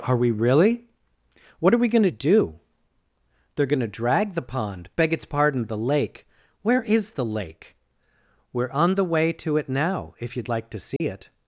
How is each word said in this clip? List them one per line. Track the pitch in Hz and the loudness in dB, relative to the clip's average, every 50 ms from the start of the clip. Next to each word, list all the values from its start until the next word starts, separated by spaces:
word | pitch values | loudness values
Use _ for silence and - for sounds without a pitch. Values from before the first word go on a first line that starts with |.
| - | 0
"Are | - 127 | 0 0
we | 117 123 120 | 2 2 0
really? | 113 104 113 120 131 147 185 226 240 233 - _ _ _ _ _ _ _ _ _ _ _ _ - _ _ | 2 2 2 2 4 4 4 4 2 -2 -8 _ _ _ _ _ _ _ _ _ _ _ _ -20 _ _
What | 156 180 220 | 2 4 4
are | 233 | 4
we | 240 | 2
going | 226 220 233 214 | 2 4 4 4
to | 180 | 2
do?" | 123 - - 147 196 220 131 82 78 80 _ _ _ _ _ _ _ _ _ _ _ _ _ _ _ _ _ _ _ | 0 0 2 4 4 4 2 0 -6 -16 _ _ _ _ _ _ _ _ _ _ _ _ _ _ _ _ _ _ _
"They're | - 143 127 143 | -2 0 0 0
going | 135 | 0
to | 120 107 98 | -2 -4 -4
drag | - 117 120 131 170 214 208 175 | -4 0 0 2 2 0 -2 -4
the | 165 127 - | -8 -8 -6
pond, | 127 131 110 104 98 90 85 - _ | -4 -4 -4 -4 -6 -10 -12 -8 _
beg | - 160 160 160 | 0 0 0 0
its | - - | -4 -4
pardon, | _ 143 143 147 151 139 127 117 | _ 0 2 2 2 2 0 -4
the | 104 113 | -4 -4
lake. | 104 113 127 147 147 117 - - - _ _ _ _ _ _ _ _ _ | -4 0 0 2 0 0 -2 -6 -16 _ _ _ _ _ _ _ _ _
Where | 208 247 254 - | 0 0 2 2
is | 208 214 226 202 - | 2 2 0 0 -2
the | _ - 123 | _ -4 -4
lake?" | 113 107 107 95 87 95 _ - - _ _ _ _ _ _ _ _ _ _ _ _ _ _ _ _ - | -2 -2 -4 -6 -6 -12 _ -20 -20 _ _ _ _ _ _ _ _ _ _ _ _ _ _ _ _ -4
"We're | 120 123 123 | -4 -4 -2
on | 143 143 160 180 190 | 0 0 2 2 2
the | 196 190 | 0 0
way | 170 165 156 160 165 160 | 0 0 0 0 0 -2
to | - - 165 147 | -4 -4 -2 0
it | 151 - | 0 0
now, | - 131 135 151 175 196 127 82 80 - _ | 0 -2 -2 0 0 -2 -4 -8 -10 -12 _
if | 117 117 - | -12 -8 -6
you'd | 127 104 | -8 -4
like | - 117 113 110 _ | -4 -4 -4 -4 _
to | - 101 | -12 -12
see | - - - 139 165 | -8 -8 -6 -4 -4
it." | 120 95 - - - _ _ _ | -6 -6 -8 -16 -20 _ _ _